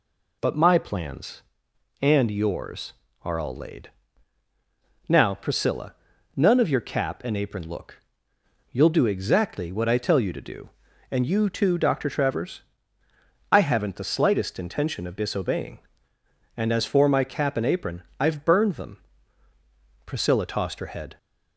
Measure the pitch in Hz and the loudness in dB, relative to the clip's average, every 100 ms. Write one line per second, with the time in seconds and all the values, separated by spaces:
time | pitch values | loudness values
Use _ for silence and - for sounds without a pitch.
0 | _ _ _ _ 127 135 170 175 - 98 | _ _ _ _ -2 4 4 4 0 -4
1 | 76 69 - - _ _ _ _ _ _ | -4 -8 -14 -18 _ _ _ _ _ _
2 | 143 151 117 104 104 82 50 - - _ | 4 4 2 0 0 -2 -6 -10 -14 _
3 | _ _ 90 82 73 65 58 50 - _ | _ _ -4 -4 -4 -6 -10 -12 -18 _
4 | _ _ _ _ _ _ _ _ _ _ | _ _ _ _ _ _ _ _ _ _
5 | - 165 107 95 - - 131 71 - _ | 2 4 4 0 -4 -2 -2 -4 -10 _
6 | _ _ _ - 160 254 190 131 - 120 | _ _ _ 2 4 4 2 0 0 -4
7 | 82 - - 101 101 95 80 82 - - | -4 -6 -4 -4 -4 -6 -8 -10 -12 -20
8 | _ _ _ _ _ _ _ 120 160 160 | _ _ _ _ _ _ _ 2 4 4
9 | 117 95 95 185 214 - 87 95 113 123 | 2 0 0 0 0 -4 -6 -2 0 0
10 | - 151 101 71 - 52 - _ _ _ | 2 2 2 -4 -10 -12 -14 _ _ _
11 | _ 127 127 202 208 - 196 175 147 135 | _ -2 0 2 0 0 0 2 0 0
12 | 143 - 135 147 180 - _ _ _ _ | -4 0 0 0 -8 -12 _ _ _ _
13 | _ _ _ _ _ 202 147 117 101 92 | _ _ _ _ _ 4 6 0 0 -4
14 | 95 - 156 175 101 - 87 - 151 - | -8 0 2 2 -2 -6 -6 -2 -2 -4
15 | 90 95 104 101 92 165 - - _ _ | -8 -6 -4 -2 -2 -4 -6 -14 _ _
16 | _ _ _ _ _ - 113 113 - 139 | _ _ _ _ _ -4 0 0 2 4
17 | 143 135 131 - 143 120 117 180 92 85 | 4 4 0 -2 -2 0 -2 -2 -4 -8
18 | - _ 147 147 - 185 220 131 85 - | -14 _ -2 0 2 2 2 -2 -10 -14
19 | _ _ _ _ _ _ _ _ _ _ | _ _ _ _ _ _ _ _ _ _
20 | - 127 - 120 90 - 90 - 98 87 | -10 -4 2 2 0 -2 -4 -6 -10 -8
21 | 76 - _ _ _ | -10 -14 _ _ _